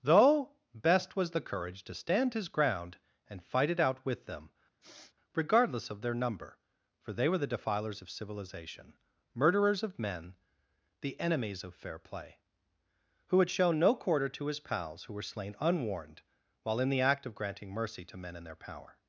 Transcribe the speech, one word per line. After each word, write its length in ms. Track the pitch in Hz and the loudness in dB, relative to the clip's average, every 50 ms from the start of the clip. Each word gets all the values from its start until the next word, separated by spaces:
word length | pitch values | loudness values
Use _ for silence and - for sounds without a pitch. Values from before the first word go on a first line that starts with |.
| - | 4
Though 500 | 131 160 196 240 285 302 302 262 - _ _ _ _ _ | 8 8 10 10 8 8 4 2 -4 _ _ _ _ _
best 420 | 113 - 160 180 185 185 - - | 0 4 4 4 4 2 0 -2
was 160 | 196 185 165 | -2 -2 0
the 100 | - 165 | -2 -6
courage 420 | - - - 92 87 90 90 98 - | -4 -4 -4 -4 -4 -4 -8 -10 -12
to 100 | - 90 | -12 -12
stand 400 | - - - 175 220 269 254 - | -10 -2 0 0 2 2 0 -2
his 160 | 220 190 - | -4 -6 -4
ground 480 | - 156 147 131 101 87 87 90 90 _ _ _ _ _ _ _ | 0 2 2 2 2 -2 -4 -10 -14 _ _ _ _ _ _ _
and 140 | 104 98 - | -12 -12 -10
fight 260 | _ - 127 143 156 | _ 2 2 2 2
it 100 | 175 160 | 2 2
out 260 | 156 131 131 131 _ | 2 2 2 0 _
with 200 | 135 123 - _ | -4 -4 -4 _
them, 260 | - 87 76 78 80 _ _ _ _ _ _ _ - - - - - _ _ _ _ _ | -12 -10 -10 -12 -18 _ _ _ _ _ _ _ -20 -20 -20 -20 -20 _ _ _ _ _
regardless 540 | 160 156 151 214 233 254 185 127 117 - - | -4 0 4 6 6 6 4 0 -6 -4 -6
of 120 | 104 101 | -8 -4
their 120 | 113 120 117 | -2 -2 0
number, 440 | 120 127 123 107 87 - - - _ _ _ _ _ _ _ _ _ | 0 0 -2 -2 -4 -10 -16 -18 _ _ _ _ _ _ _ _ _
for 120 | _ - | _ -8
they 160 | 101 101 123 | -2 0 0
were 100 | 156 185 | 0 2
the 100 | 175 147 | 0 -2
defilers 540 | 127 123 110 - 113 104 104 107 110 104 - | -2 -4 -4 -2 -2 -2 -2 -2 -6 -8 -10
of 80 | - - | -12 -14
civilization, 880 | - - 110 101 104 104 98 90 - 87 82 80 - - - - - _ _ _ _ _ _ _ _ | -12 -12 -10 -8 -8 -8 -8 -10 -10 -12 -12 -12 -14 -16 -18 -20 -20 _ _ _ _ _ _ _ _
murderers 500 | 117 135 165 185 202 202 202 208 185 - | 2 4 4 4 4 2 2 2 0 -4
of 160 | 202 - - | -6 -4 -4
men, 360 | 113 101 92 85 82 87 92 _ _ _ _ _ _ _ _ _ _ _ _ _ | -4 -4 -4 -6 -10 -12 -16 _ _ _ _ _ _ _ _ _ _ _ _ _
the 180 | - 139 131 - | -8 -8 -4 -2
enemies 440 | 165 170 170 139 117 104 98 92 - | 0 0 0 0 0 -4 -6 -8 -10
of 120 | 92 85 | -12 -14
fair 220 | _ - 92 80 | _ -10 -10 -10
play 420 | 80 _ - 104 90 80 82 - _ _ _ _ _ _ _ _ _ _ _ _ _ _ _ _ _ _ _ | -10 _ -12 -10 -10 -10 -12 -18 _ _ _ _ _ _ _ _ _ _ _ _ _ _ _ _ _ _ _
who 80 | 180 190 | 4 4
had 100 | 185 175 | 4 4
shown 280 | - - 185 175 165 | 2 2 2 2 4
no 160 | 151 160 202 254 | 6 4 4 4
quarter 340 | - - 196 165 143 135 | 4 0 0 2 2 2
to 200 | 131 - - 143 | -2 -4 -4 -4
his 120 | 147 147 - | -4 -4 -6
pals 440 | _ - 120 95 87 80 78 82 - | _ -4 -4 -2 -2 -6 -8 -12 -12
who 100 | - 104 | -8 -8
were 80 | 101 | -8
slain 340 | 104 - - 107 98 101 101 - | -8 -6 -8 -6 -8 -8 -6 0
unwarned 640 | 143 165 180 165 127 107 98 85 78 78 78 - _ _ _ _ _ _ _ _ | 0 2 2 2 0 -2 -2 -4 -6 -10 -18 -20 _ _ _ _ _ _ _ _
while 180 | _ 110 110 120 | _ -2 0 0
in 100 | 131 135 | 2 2
the 120 | 139 131 | 2 2
act 240 | 127 131 143 - - | 4 2 2 0 -2
of 80 | 123 101 | -10 -6
granting 380 | - 107 101 95 - 104 95 | -4 -6 -6 -6 -8 -10 -8
mercy 340 | 98 110 113 107 - - 87 | -4 -4 -4 -4 -6 -12 -14
to 120 | - - | -12 -12
men 180 | 92 90 87 87 | -10 -10 -10 -10
in 80 | 85 85 | -10 -10
their 120 | 82 78 | -12 -14
power. 440 | _ - - 82 73 71 - - _ _ | _ -12 -12 -12 -12 -14 -18 -20 _ _